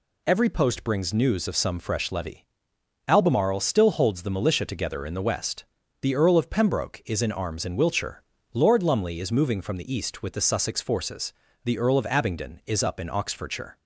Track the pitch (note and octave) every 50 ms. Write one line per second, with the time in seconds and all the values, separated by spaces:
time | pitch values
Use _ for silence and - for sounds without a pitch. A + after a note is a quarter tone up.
0 | _ _ _ _ _ - F#3 F#3+ A#3+ A3+ - - D3+ B2 A#2 - - A2+ G#2+ G2
1 | F#2 F2 G#2 A2 B2+ C3+ G#2 F2+ - G2 F2 - - G2 F2 E2+ - - F2+ D#2
2 | - - F#2+ E2+ D#2+ - - - _ _ _ _ _ _ _ _ _ _ _ _
3 | _ - D3+ G3+ F3 F3 C3+ G#2 F#2+ G2 F#2+ G2 - - - G#3 A3 A3 - -
4 | D3 A2+ G2 F2 E2+ G2+ F#2+ F#2+ G#2+ D3+ D#3 - - - F#2+ E2 F#2 D#2+ D2 C#2+
5 | C#2 D2+ E2+ F#2+ F#2+ G2 F2 - - - - - - _ _ _ _ _ _ _
6 | - C3+ C3 C3+ D#3 F3+ F3+ E3+ D#3 _ - G#3 A3 G3 B2 E2 C2 G#1 - -
7 | _ - A2 F#2+ A#2 G#2+ F2+ F#2 F#2+ E2+ D#2+ E2 - F#2 F2 G2+ D#3 E3+ - -
8 | - A#1+ - - _ _ _ _ _ _ - A2+ D3 G3+ A#3+ A3+ F3+ E3 C#3 A2
9 | F#2 F2 E2+ E2 F#2 F2+ A2+ C3 D3+ C3 A2 G2 - - F#2+ F2+ E2+ - C3+ G#2+
10 | - - - - - F#2+ - G#2 - - B2 G2+ - - - - - - A#2+ F#2
11 | - - - - - - _ _ _ _ _ _ _ A#2+ A#2+ - A#2+ B2+ C3+ C#3
12 | A2 - B2 C#3 A2+ G2+ F2 D2+ D2 C2 D#2+ - _ - A2 G2+ B2+ - - -
13 | E2+ C#2 C2 G2+ G2 - - - - C2+ - - - G1+ - _ _